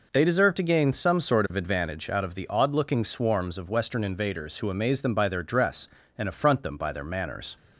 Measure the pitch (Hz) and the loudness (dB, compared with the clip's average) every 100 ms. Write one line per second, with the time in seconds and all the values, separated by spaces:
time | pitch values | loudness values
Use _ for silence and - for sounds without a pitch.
0 | _ 135 160 170 196 180 170 165 143 127 | _ 2 4 6 4 4 2 4 4 2
1 | 175 175 - 113 101 92 87 92 82 78 | 2 2 4 2 2 -2 0 0 0 -4
2 | - 98 92 92 - 101 139 143 143 127 | -4 -2 -2 -6 -4 2 2 2 0 0
3 | 107 - 117 104 90 87 87 113 110 120 | 0 -2 0 0 -2 -6 -2 -2 -2 -2
4 | 101 92 104 87 78 - 104 92 117 135 | -2 -2 -2 -4 -8 -6 -4 -2 0 0
5 | 127 104 101 90 82 123 101 - - - | 0 0 0 0 -2 0 0 -2 -12 -18
6 | _ - 104 - 151 135 - 71 76 73 | _ -8 -8 2 2 2 -2 -4 -4 -4
7 | 73 92 85 55 - - _ | -6 -6 -6 -8 -12 -14 _